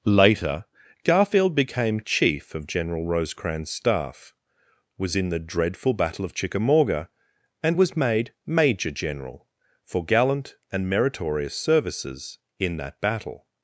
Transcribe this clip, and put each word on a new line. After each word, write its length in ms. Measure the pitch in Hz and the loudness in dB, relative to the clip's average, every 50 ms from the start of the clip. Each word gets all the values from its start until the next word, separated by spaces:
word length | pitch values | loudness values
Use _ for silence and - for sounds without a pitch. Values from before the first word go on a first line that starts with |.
| _ | _
Later, 600 | 110 101 98 98 107 110 - 90 76 71 80 - _ _ _ - - - _ _ | 4 6 8 8 8 6 4 -2 -4 -4 -4 -8 _ _ _ -20 -20 -20 _ _
Garfield 500 | - 170 185 202 - - 196 185 185 156 | 2 4 4 4 4 4 2 2 4 2
became 480 | 143 135 - - 127 120 110 110 107 | 0 0 0 0 0 0 0 0 -2
chief 540 | - - - - - 101 73 73 - _ - | -2 -4 0 2 2 2 2 0 -8 _ -10
of 100 | 80 76 | -10 -8
General 400 | - - 90 82 82 85 82 82 | -4 -4 -4 -2 -2 -4 -4 -2
Rosecrans' 640 | 85 85 85 82 76 - - - 85 80 80 78 - | -2 0 -2 -2 -4 -6 -6 -6 -6 -4 -4 -6 -8
staff, 640 | - - - 120 107 85 73 64 - - - - _ _ _ _ _ _ _ _ _ _ _ _ _ | -10 -2 0 0 0 0 -2 -6 -10 -16 -20 -20 _ _ _ _ _ _ _ _ _ _ _ _ _
was 180 | - 95 90 85 | -6 -4 -2 0
in 140 | 98 92 90 | 0 0 0
the 100 | 85 85 | -2 -4
dreadful 540 | 82 82 - 85 82 87 90 - - 131 120 | -4 -4 -2 0 0 0 -2 0 -2 -2 0
battle 320 | 98 87 80 - - 98 | 2 -2 -2 -2 -6 -8
of 80 | 87 - | -6 -4
Chickamauga, 760 | - - 87 - 101 110 127 147 160 147 110 82 76 80 _ _ _ _ _ _ _ _ _ _ _ | -6 -6 -4 -2 -2 2 2 4 4 4 2 0 -4 -4 _ _ _ _ _ _ _ _ _ _ _
and 160 | - 160 170 | -2 0 2
was 200 | 170 185 175 - | 2 0 0 2
made 360 | 165 139 120 113 110 117 - _ _ _ | -2 0 2 2 0 -2 -2 _ _ _
major 460 | - 160 165 156 143 110 92 - 85 | -2 0 2 2 2 2 0 -4 -6
general 560 | 71 - - 78 71 69 67 65 64 - _ _ _ _ _ _ _ _ _ | -6 -4 -6 -6 -6 -6 -10 -12 -12 -16 _ _ _ _ _ _ _ _ _
"for 200 | - - 92 82 | -4 -4 -4 0
gallant 500 | 85 110 113 123 135 143 143 135 - - _ _ _ | 2 2 2 4 2 0 -4 -6 -10 -18 _ _ _
and 160 | - 95 95 | -4 -4 -2
meritorious 680 | 92 95 104 123 135 - - 90 78 76 76 73 71 - | 0 2 2 2 0 -2 -4 -4 -2 -2 -2 -4 -4 -8
services" 840 | - - - 160 160 117 87 - - - 69 65 67 - - - _ _ _ _ | -6 0 2 2 2 2 -2 -8 -6 -10 -10 -10 -10 -14 -16 -18 _ _ _ _
in 200 | _ 92 90 85 | _ -4 -2 -2
that 220 | 78 71 69 - _ | -4 -6 -10 -8 _
battle. 460 | - 104 113 107 - 76 55 - _ _ _ _ | -2 -2 -2 -4 -8 -10 -12 -12 _ _ _ _